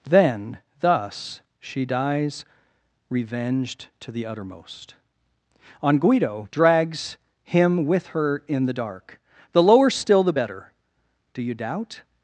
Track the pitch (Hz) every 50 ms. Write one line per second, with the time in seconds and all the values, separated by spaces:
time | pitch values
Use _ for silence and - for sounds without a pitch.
0 | _ 139 165 196 185 143 117 104 101 113 - - _ _ _ _ - 175 175 123
1 | 104 101 - - - - - - _ _ _ _ - - - 135 131 131 127 127
2 | 135 143 143 147 147 147 143 - - _ _ _ _ _ _ _ _ _ _ _
3 | _ _ 127 123 117 107 120 120 120 123 127 131 127 120 - - - _ _ _
4 | - - 113 117 113 110 110 107 98 95 92 87 - - - - - - - _
5 | _ _ _ _ _ _ _ _ _ _ _ _ _ - - _ - 143 147 143
6 | 147 208 262 254 175 113 104 107 107 - - 147 165 165 165 165 165 165 160 -
7 | - - - _ _ _ _ _ _ - - 175 175 175 175 175 151 143 180 180
8 | - - - 160 151 147 143 147 _ - 147 131 131 127 123 127 117 104 95 92
9 | _ - - _ _ _ _ _ _ _ _ 175 170 196 226 262 269 262 - -
10 | - - 202 190 185 180 156 139 120 104 95 95 - _ _ _ _ _ _ _
11 | _ _ _ _ _ _ _ - 120 120 120 110 113 113 143 196 226 _ - -
12 | _ _ _ _